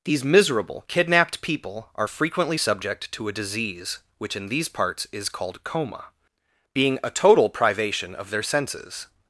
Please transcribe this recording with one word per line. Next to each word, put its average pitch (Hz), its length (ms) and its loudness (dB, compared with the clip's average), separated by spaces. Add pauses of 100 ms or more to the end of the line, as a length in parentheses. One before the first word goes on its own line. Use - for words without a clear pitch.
These 143 200 0
miserable 147 640 2
kidnapped 170 540 2
people 113 540 -8
are 107 120 0
frequently 160 540 -2
subject 101 560 -2
to 110 160 -6
a 104 40 -4
disease, 98 680 -6 (180)
which - 180 -6
in 98 140 -8
these 151 180 -2
parts - 440 -2
is 101 180 -6
called - 340 -8
coma, 147 420 -6 (680)
being 135 280 4
a 117 80 -2
total 180 400 8
privation 101 640 0
of 98 160 -10
their 107 120 -2
senses. - 680 -4 (220)